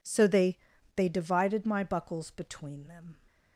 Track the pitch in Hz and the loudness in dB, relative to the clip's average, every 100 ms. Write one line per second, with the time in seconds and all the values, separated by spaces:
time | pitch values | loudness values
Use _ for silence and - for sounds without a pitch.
0 | - - 208 196 185 175 _ _ _ - | -4 4 6 6 4 0 _ _ _ 0
1 | 185 180 165 180 190 214 220 202 190 175 | 0 0 0 0 2 0 -2 -2 -2 -4
2 | - 165 156 - 170 - 147 143 147 170 | -4 -10 -10 -12 -14 -12 -12 -14 -16 -18
3 | 170 156 _ _ _ | -20 -20 _ _ _